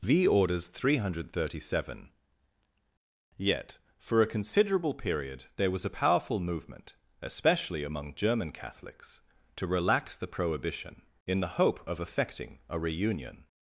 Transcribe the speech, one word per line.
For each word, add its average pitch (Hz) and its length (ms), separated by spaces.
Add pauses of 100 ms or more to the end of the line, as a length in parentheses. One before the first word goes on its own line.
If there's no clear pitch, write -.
V 156 220
ORDERS 90 400
three 143 320
hundred 85 340
thirty 80 420
seven 60 360 (1300)
Yet, 92 400 (220)
for 113 240
a 110 100
considerable 170 640
period 71 500 (120)
there 98 120
was 92 160
a 98 60
powerful 147 500
movement, - 560 (260)
especially - 640
among 73 320
German 104 380
Catholics, - 720 (340)
to 95 100
relax 90 480
the - 140
prohibition 82 760 (240)
in 92 140
the 87 180
hope - 260
of 82 140
effecting - 600 (100)
a 85 80
reunion. 82 680 (160)